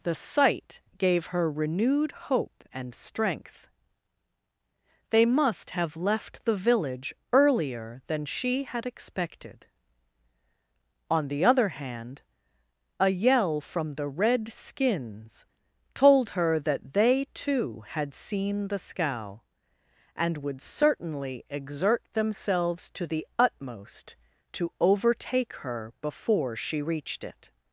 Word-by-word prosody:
The 170 -1 -1
sight 280 - +1 0.2
gave 180 -3 +2
her 175 -3 0
renewed 215 - +1
hope 340 -7 -3
and 125 -2 -8
strength. 220 - -4 1.4
They 225 0 +6
must 260 0 +2
have 170 -3 -3
left 205 +5 -2
the 225 - +3
village 185 - 0 0.2
earlier 135 - +3
than 155 -1 -3
she 250 - -1
had 240 -2 -6
expected. 185 -8 -6 1.4
On 155 -3 +2
the 145 +3 -2
other 250 -1 +6
hand, 130 -4 -9 0.8
a 195 - +5
yell 190 -4 +3
from 155 0 -5
the 145 0 -3
red 220 - +1
skins 120 - -3 0.5
told 270 -3 +7
her 165 -3 +1
that 145 -2 -3
they 250 +6 +4
too 190 - -1
had 145 -3 -4
seen 200 +2 -1
the 200 -1 -2
scow, 120 - -3 0.7
and 170 -1 -1
would 140 -2 -6
certainly 150 - 0
exert 145 - 0
themselves 190 -5 0
to 180 - -4
the 160 -1 -4
utmost 120 - -1 0.4
to 170 -1 -2
overtake 235 +6 +2
her 115 -3 -7
before 150 - -1
she 150 +8 -2
reached 155 -1 -3
it. - - -14
175 Hz, 115 wpm, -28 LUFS, 145-230 Hz, 1.4 s, told